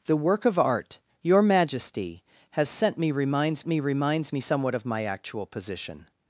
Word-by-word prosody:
The 155 Hz, -, +3 dB
work 185 Hz, +9 st, +1 dB
of 235 Hz, -7 st, +4 dB
art -, -, +1 dB, 0.2 s
your 180 Hz, +4 st, +6 dB
Majesty 130 Hz, -, +1 dB, 0.3 s
has 150 Hz, -1 st, +1 dB
sent 215 Hz, -4 st, 0 dB
me 165 Hz, -2 st, +1 dB
reminds 140 Hz, +1 st, 0 dB
me 165 Hz, -2 st, +1 dB
reminds 145 Hz, +2 st, 0 dB
me 140 Hz, -2 st, -3 dB
somewhat 135 Hz, -1 st, -1 dB
of 125 Hz, -, -3 dB
my 110 Hz, -3 st, -3 dB
actual 95 Hz, -2 st, -6 dB
position. -, -, -10 dB
150 Hz, 170 wpm, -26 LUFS, 130-165 Hz, 0.3 s, your